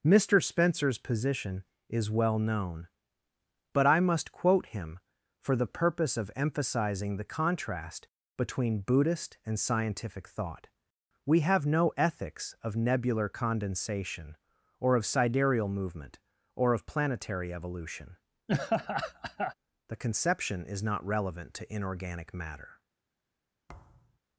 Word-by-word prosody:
Mister 195 +4 +8
Spencer's 155 -9 +3
position 115 -6 -2 0.2
is 115 -2 -1
well 110 0 +2
known; 100 -6 -2 0.8
but 140 -1 +4
I 155 +4 +8
must 170 -4 +2
quote 185 +1 +3
him 85 -6 -7 0.4
for 135 - 0
the 125 -3 0
purpose 165 -6 +1
of 105 -2 -3
emphasizing 105 -9 -1
the 105 - -8
contrast 155 - -2 0.3
between 115 -5 -1
Buddhist 140 - +2
and 110 -1 -2
scientific 110 -6 -2
thought: - - -7 0.6
"...We 160 +4 +5
have 160 -1 +3
no 160 +3 +4
ethics 170 - -1
of 115 -2 -4
nebular 120 -2 +1
condensation, 100 -8 -3 0.4
or 130 0 +4
of 115 -4 +2
sidereal 125 -3 +3
movement, 95 -7 -6 0.4
or 125 -1 +4
of 115 - -3
planetary 110 - -2
evolution; 90 -1 -9 1.7
the - - -8
conception 110 - 0
is 100 +1 -6
not 105 -4 -1
relevant 95 -5 -3
to - - -10
inorganic 95 -5 -6
matter. 80 -5 -10
110 Hz, 115 wpm, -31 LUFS, 95-140 Hz, 1.7 s, Mister